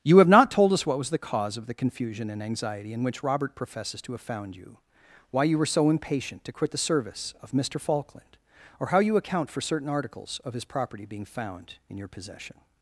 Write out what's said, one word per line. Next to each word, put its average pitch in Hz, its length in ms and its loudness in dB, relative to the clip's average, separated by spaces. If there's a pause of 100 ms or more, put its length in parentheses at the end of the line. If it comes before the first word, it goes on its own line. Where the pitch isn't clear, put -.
You 160 140 10
have 190 100 12
not 226 220 10
told 196 240 4
us 185 100 0
what 135 140 -2
was 139 140 -6
the 165 80 -2
cause 107 380 -4
of 113 100 -12
the 120 80 -8
confusion 113 560 -4
and 104 100 -8
anxiety 107 500 -6
in 113 120 -6
which 127 180 -4
Robert 139 320 -2
professes - 500 -10
to 127 100 -10
have 113 80 -10
found 101 340 -10
you, - 240 -20 (500)
why 131 140 0
you 156 160 2
were 156 60 4
so 151 260 4
impatient - 540 -2
to 123 80 -10
quit - 180 -2
the - 80 -6
service - 640 -4
of - 100 -12
Mister 139 280 -2
Falkland, - 560 -4 (420)
or 131 100 -4
how 180 120 4
you 214 160 2
account 180 340 -2
for - 100 -6
certain 147 280 -4
articles - 560 -6
of 120 100 -8
his 120 100 -6
property 117 400 -6
being 104 200 -10
found 95 500 -10 (160)
in 101 80 -12
your 98 80 -10
possession." 92 520 -16 (240)